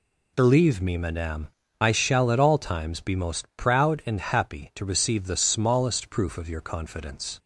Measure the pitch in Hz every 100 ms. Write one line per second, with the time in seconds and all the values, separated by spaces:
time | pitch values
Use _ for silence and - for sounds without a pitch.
0 | _ _ _ - 127 139 170 101 92 87
1 | 85 82 82 78 76 _ _ _ 110 110
2 | - 131 123 120 147 151 - 85 80 85
3 | - 95 85 80 - - 123 123 151 151
4 | - 107 - 120 - 73 73 - 98 90
5 | - 110 92 85 - - 110 127 127 -
6 | - - 90 - 82 80 - 85 80 80
7 | 76 69 - -